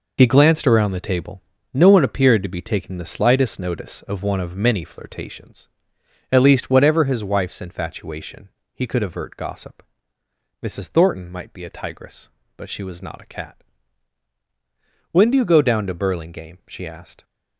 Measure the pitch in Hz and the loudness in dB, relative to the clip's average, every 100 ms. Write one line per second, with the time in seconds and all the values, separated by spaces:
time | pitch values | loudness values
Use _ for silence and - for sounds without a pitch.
0 | _ - 123 135 151 160 131 113 107 92 | _ 2 4 6 6 4 2 2 2 -2
1 | - 90 85 92 _ _ _ 127 180 196 | -2 -4 -4 -16 _ _ _ 4 6 6
2 | 131 - 135 110 92 87 - 101 - 90 | 4 2 4 4 0 -8 -4 -4 -4 -10
3 | 82 - 110 131 127 - 90 85 - - | -10 0 2 2 0 -2 -6 -6 -8 -14
4 | - 101 101 98 87 92 113 104 78 - | -8 -4 -2 -2 -4 -2 -2 -2 -6 -14
5 | - - 87 - - - _ _ _ _ | -14 -12 -12 -14 -20 -20 _ _ _ _
6 | _ _ _ 131 135 135 - 131 143 156 | _ _ _ 4 4 4 4 4 4 2
7 | 135 120 101 101 92 - 90 - 80 - | -2 -2 -2 -2 -2 -8 -12 -6 -8 -8
8 | 85 76 - - - _ _ _ 123 123 | -10 -10 -12 -18 -20 _ _ _ -4 -4
9 | 98 87 71 - 78 - - _ _ _ | -4 -6 -10 -8 -10 -10 -18 _ _ _
10 | _ _ _ _ _ _ 110 - 87 160 | _ _ _ _ _ _ -8 -8 -2 2
11 | 185 95 87 90 - - 85 - 87 82 | 2 0 -10 -12 -14 -14 -14 -10 -10 -10
12 | - - - _ _ _ 92 - 95 90 | -18 -20 -20 _ _ _ -14 -10 -10 -10
13 | 92 - - - - _ _ _ _ _ | -12 -14 -14 -14 -14 _ _ _ _ _
14 | _ _ _ _ _ _ _ _ _ _ | _ _ _ _ _ _ _ _ _ _
15 | _ 170 226 269 190 165 127 110 98 87 | _ 2 4 2 4 4 4 0 -2 -2
16 | 95 90 80 85 82 90 _ - 87 80 | -2 -2 -6 -12 -16 -20 _ -12 -12 -12
17 | 85 - _ _ _ | -18 -20 _ _ _